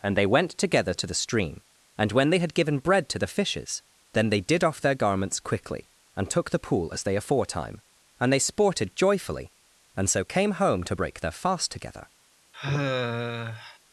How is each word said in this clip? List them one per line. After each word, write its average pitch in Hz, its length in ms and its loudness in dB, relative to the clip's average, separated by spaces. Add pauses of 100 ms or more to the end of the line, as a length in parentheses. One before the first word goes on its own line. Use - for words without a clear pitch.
And 101 140 0
they 101 80 4
went 139 260 4
together 143 440 0
to - 120 -6
the 90 60 -6
stream, 90 480 -2 (360)
and 107 140 2
when 135 200 4
they 185 80 4
had 170 140 -2
given 151 260 2
bread 185 300 2
to - 100 -4
the - 80 0
fishes, - 560 -4 (300)
then 110 160 4
they 104 120 2
did 170 220 2
off 160 180 0
their 139 140 2
garments 98 440 0
quickly - 500 -6 (260)
and 95 140 -2
took - 220 0
the 170 80 0
pool 90 320 -2
as - 120 -8
they 98 140 0
aforetime: 95 640 -2 (360)
and 127 140 2
they 135 80 4
sported - 560 0
joyfully 185 560 0 (440)
and 95 120 0
so 92 160 0
came 202 280 0
home 160 320 2
to 95 120 -4
break 87 280 -4
their 80 100 -2
fast - 400 -2
together. - 380 -14 (1800)